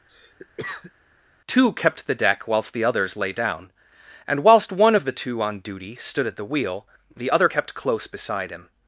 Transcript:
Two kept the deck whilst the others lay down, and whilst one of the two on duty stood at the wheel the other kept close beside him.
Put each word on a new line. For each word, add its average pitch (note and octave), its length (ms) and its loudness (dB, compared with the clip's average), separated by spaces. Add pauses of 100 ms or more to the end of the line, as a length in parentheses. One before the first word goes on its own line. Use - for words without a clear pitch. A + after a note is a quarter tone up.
(1500)
Two B3+ 280 4
kept - 340 0
the C3 80 0
deck G2+ 320 0
whilst A2 260 0
the A2+ 120 0
others G#2+ 320 0
lay G2 160 -2
down, G2 360 -4 (560)
and C#3+ 180 -2
whilst A3 280 6
one G#3+ 240 4
of F3+ 100 2
the C3 80 -2
two A#2+ 300 -6
on G#2 160 -2
duty F#2+ 380 -10
stood - 300 -4
at G#2+ 100 -6
the G#2 80 -8
wheel G#2 420 -4 (300)
the B2 160 -2
other E3+ 160 4
kept - 300 0
close A#2 320 -2
beside F#2+ 440 -8
him. F2 180 -16 (180)